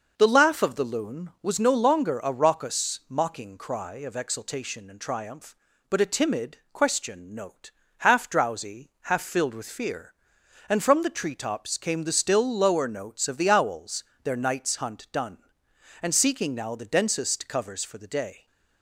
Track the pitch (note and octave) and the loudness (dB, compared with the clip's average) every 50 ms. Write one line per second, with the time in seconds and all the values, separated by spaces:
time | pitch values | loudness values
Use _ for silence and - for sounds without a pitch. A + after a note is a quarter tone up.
0 | _ _ _ - G#3+ A3 A#3 C#4 D4 D#4+ D#4 - G#3+ D3+ B2 - C3+ A#2 A#2 A2+ | _ _ _ 4 4 8 8 8 8 8 6 2 0 0 0 -2 -4 -2 -2 -4
1 | G#2+ G#2 B2+ D#3+ F3+ E3+ _ _ - F#3+ G3+ - A3 B3 C4+ A#3+ A3 C4 D#4 D#4+ | -4 -6 -8 -10 -10 -12 _ _ -4 -4 -2 2 4 4 4 6 4 4 4 4
2 | C4+ F3 C3+ A#2 - C#3 C3 A#2+ D3 D#3+ D#3 - - A#2+ - - - - - - | 2 0 -2 -2 -2 -4 2 4 4 4 4 2 -6 -6 -4 -4 -4 -4 -6 -10
3 | _ _ C3 C#3 D#3+ E3 - - A#2 G2+ F#2+ F2+ - - B2+ A2 F#2+ F2 G2 B2+ | _ _ 0 0 0 0 -2 -10 -14 -14 -14 -16 -8 -6 -6 -6 -6 -8 -10 -10
4 | C#3+ C3 A#2+ B2 B2 - - B2+ A2 - - C3+ A#2+ - - A#2 G2+ F#2+ G2 G2 | -10 -8 -8 -8 -6 -6 -6 -8 -6 -8 -8 -8 -8 -8 -12 -12 -14 -18 -16 -10
5 | - - B2+ A2 G#2+ G#2 B2+ D#3 - - - _ _ _ _ _ _ _ F#3+ F#3 | -6 -4 -4 -4 -6 -8 -12 -14 -16 -20 -20 _ _ _ _ _ _ _ 0 0
6 | G3+ G3 - - D4 E4 G#3 B2 A2+ C3+ - _ _ _ _ - C#4+ C4+ - - | 0 0 2 0 2 2 2 -2 -4 -6 -10 _ _ _ _ 2 2 2 2 -4
7 | - - G2+ F2+ F2 F#2 G#2 A2 G2+ F2+ _ _ - - _ _ _ _ _ _ | -6 -8 -12 -12 -14 -12 -12 -12 -12 -12 _ _ -20 -20 _ _ _ _ _ _
8 | - G3 B3 A#3+ - - - D#3+ B2+ A#2 A2+ G#2 - G2+ G2+ A#2 C#3 _ _ _ | 4 4 4 4 0 0 0 0 2 0 -2 -8 -10 -12 -14 -16 -20 _ _ _
9 | _ - F#3 F#3 - - - F3+ D#3+ C3 A2 A2+ A2 - - - A#3+ F3 G2+ E2 | _ -2 -2 -2 -2 -2 0 0 0 0 -2 -8 -12 -12 -8 -6 -4 -4 -4 -6
10 | E2+ - _ _ _ _ _ _ _ _ _ - - - G#3 G#3+ - C4 C#4 D#4+ | -12 -18 _ _ _ _ _ _ _ _ _ -20 -2 0 0 2 6 4 4 4
11 | E4 E4+ - - - E3 C3 - - A#2 G#2 - _ - - - - F3 E3 D#3+ | 4 -2 -4 -4 -6 -6 -6 -6 -4 -4 -4 -4 _ -8 -8 -4 -2 -2 -2 -2
12 | D#3+ D#3+ D#3+ - - - F#3+ G#3+ A#3+ C4 A#3+ G3+ G3 G3 F3+ D#3+ C#3 B2 G#2+ G2 | -2 -2 -2 0 2 4 4 4 4 2 2 4 4 4 4 2 0 -2 -4 -8
13 | G2 A2 - - - - C3 C3 E3+ F#3+ G#3+ G3+ C#3+ G#2+ F2 D#2 E2 - - - | -10 -12 -6 -4 -4 -4 -2 0 4 6 6 6 4 2 -4 -8 -10 -10 -10 -10
14 | - _ _ _ _ C#3+ B2+ B2 B2+ C3 C3+ C3+ _ - - - C3+ A#2 G#2+ - | -10 _ _ _ _ -2 -2 0 0 0 -2 -2 _ -4 -4 -4 -4 -8 -8 -10
15 | - _ - C#3+ B2+ G#2+ F2+ _ _ _ _ _ _ _ _ _ _ - - - | -18 _ -4 -4 -4 -4 -10 _ _ _ _ _ _ _ _ _ _ -20 -14 -6
16 | - F3 D#3+ - - C#4 C4 - G3+ D3+ B2+ A#2 A2 A2+ A#2 A2+ A#2 - - E3+ | -4 0 2 4 2 2 2 0 -2 -2 -2 -4 -4 -6 -6 -8 -6 0 2 2
17 | G#3+ G#3+ - - B2+ - - - - - - C3 - G2+ G2 - - - - G2+ | 2 2 -2 -2 -2 -4 -4 -4 -6 -4 -4 -4 -4 -4 -8 -10 -10 -10 -10 -16
18 | G#2 G2 - C#3+ B2 G2 F#2+ - _ _ _ _ _ _ _ _ | -12 -6 -6 -4 -4 -6 -12 -18 _ _ _ _ _ _ _ _